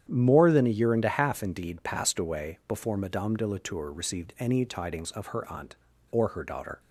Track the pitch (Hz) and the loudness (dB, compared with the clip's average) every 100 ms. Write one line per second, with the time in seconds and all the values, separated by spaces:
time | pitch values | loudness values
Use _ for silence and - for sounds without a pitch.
0 | - 131 123 143 170 151 123 107 117 113 | -2 2 8 8 8 6 4 4 2 4
1 | 110 - 143 - 101 87 85 85 - 87 | 2 2 0 -2 -6 -4 -6 -8 -6 -2
2 | 78 - 82 78 76 80 - 110 113 101 | -2 -2 -4 -4 -6 -12 -8 -4 -2 -2
3 | 95 95 104 110 107 98 - 90 73 76 | -2 -4 -2 -2 -2 -4 -6 -6 -6 -6
4 | - 92 85 - 120 127 123 - 87 82 | -6 -6 -8 -6 0 0 0 -4 -6 -6
5 | 82 110 - 117 - - - - _ _ | -8 -10 -8 -8 -8 -12 -12 -20 _ _
6 | _ 117 110 - - 67 67 - _ | _ 0 0 -2 -8 -8 -8 -12 _